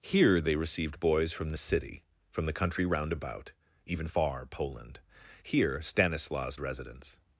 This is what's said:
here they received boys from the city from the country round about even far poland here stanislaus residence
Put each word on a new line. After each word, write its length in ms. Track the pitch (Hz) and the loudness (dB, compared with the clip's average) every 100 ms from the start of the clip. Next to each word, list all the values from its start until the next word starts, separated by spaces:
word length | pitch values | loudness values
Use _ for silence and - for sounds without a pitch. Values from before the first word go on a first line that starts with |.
here 400 | - 190 135 87 | 2 6 8 8
they 140 | 78 | 4
received 440 | 76 80 - 80 - | 0 0 -2 -4 0
boys 320 | 85 78 80 | 2 4 2
from 200 | - 80 | -2 -4
the 60 | |
city 480 | 78 - 82 62 - _ _ _ | -2 0 0 -2 -16 _ _ _
from 140 | - | -4
the 80 | 80 | -4
country 320 | 78 90 - | 0 -2 0
round 260 | 90 78 78 | 0 0 0
about 400 | 80 71 50 - _ _ _ | -4 -6 -10 -14 _ _ _
even 220 | - 82 80 | -8 -6 -2
far 380 | - 76 65 | 2 0 -2
poland 560 | 64 - 71 62 58 - _ - - - | -10 -6 -6 -6 -14 -18 _ -20 -20 -20
here 380 | - 147 80 69 | -2 2 2 0
stanislaus 760 | 78 - 90 78 - 71 65 69 | -2 2 2 0 -2 -4 -4 -6
residence 640 | 67 67 64 62 - - _ | -6 -6 -10 -14 -18 -20 _